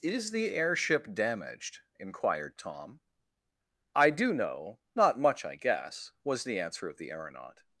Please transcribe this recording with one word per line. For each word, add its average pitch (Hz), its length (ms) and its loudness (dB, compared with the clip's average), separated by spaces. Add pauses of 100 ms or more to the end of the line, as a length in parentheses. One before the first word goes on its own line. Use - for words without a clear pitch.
"Is 214 300 -4
the 220 240 -2
airship 160 580 2
damaged?" 92 680 -4 (180)
inquired 80 580 -2
Tom. 76 440 -12 (960)
"I 147 140 10
do 196 240 2
know. 85 460 -4 (160)
Not 190 240 6
much, 143 260 4
I 73 100 -6
guess," 78 560 -2 (120)
was 131 200 -2
the 113 160 -2
answer 85 300 -6
of 73 80 -12
the 71 140 -10
aeronaut. 69 520 -12 (160)